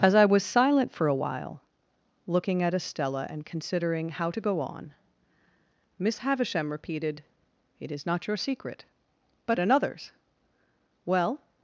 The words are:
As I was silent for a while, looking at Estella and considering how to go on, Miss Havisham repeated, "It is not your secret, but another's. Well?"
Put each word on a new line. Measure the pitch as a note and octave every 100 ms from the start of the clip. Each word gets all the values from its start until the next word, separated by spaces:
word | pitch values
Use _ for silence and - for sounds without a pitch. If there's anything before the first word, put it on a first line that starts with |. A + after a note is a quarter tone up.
As | F#3+
I | G#3
was | G#3 G3+
silent | - A#3+ C4+ C#4+ -
for | -
a | D3+
while, | C#3 C#3 C3 D3 D3 _ _ _ _ _ _
looking | - F3 F#3+ F3+
at | F3
Estella | F3+ - - C#3 C3+ -
and | D3+
considering | - E3 - F3 E3 E3 E3
how | D#3 E3+
to | A3
go | G#3 F#3
on, | C3 - D3 _ _ _ _ _ _ _ _ _ _ _
Miss | F#3+ A3+
Havisham | B3+ C4 B3 E3+ D3+
repeated, | D3+ - D#3 D#3 D3 _ _ _ _ _ _
"It | C#3
is | D3 -
not | F3 -
your | G#3
secret, | - C4 B2 - - _ _ _ _ _ -
but | G#3+
another's. | F#3 C4+ G#3 - - _ _ _ _ _ _ _ _ _
Well?" | - F3+ F3 C#4+ _ _